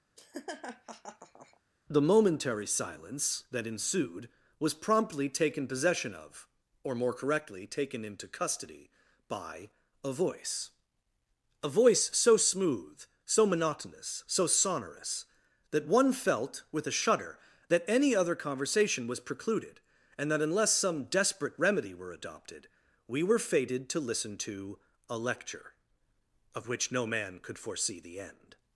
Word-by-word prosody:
The 150 0 +4
momentary 150 - +4
silence, 140 +7 -2
that 125 -3 -5
ensued, 110 -2 -3 0.3
was 155 -1 0
promptly 160 -6 0
taken 150 -1 0
possession 165 +8 0
of - - -18 0.4
or, 130 - -4
more 125 0 -1
correctly, 140 -8 -3
taken 130 -5 -5
into 105 -3 -12
custody - - -5 0.4
by - - -10 0.3
a 135 - -3
Voice; 445 - -3 0.9
a - - -1
voice 455 -2 +6
so 230 -2 +7
smooth, 190 -2 +1 0.2
so 220 - +5
monotonous, 165 -6 -3
so - - +2
sonorous, - - +1 0.4
that 150 -1 -1
one 255 +7 +6
felt, 260 +1 -2
with - - -4
a - - -3
shudder, - - +1 0.3
that 170 0 +3
any 250 +3 +4
other 175 -2 +2
conversation 140 - 0
was 125 0 -5
precluded, - - -5 0.4
and 145 +2 -2
that, 155 0 +2
unless 210 +7 +4
some 185 - +2
desperate 195 +4 +1
remedy 100 - +1
were 90 0 -13
adopted, - - -15 0.4
we 135 +8 -2
were 225 +6 +4
fated 130 - -1
to 165 - -1
listen 105 -8 -4
to 100 -1 -8 0.3
a 120 - -5
Lecture, 120 +2 -6 0.8
of - - -11
which - - -1
no 125 -2 -1
man 105 -5 -4
could - - -13
foresee - - -3
the 85 +2 -15
end! 100 -3 -16
150 Hz, 130 wpm, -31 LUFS, 125-195 Hz, 0.9 s, so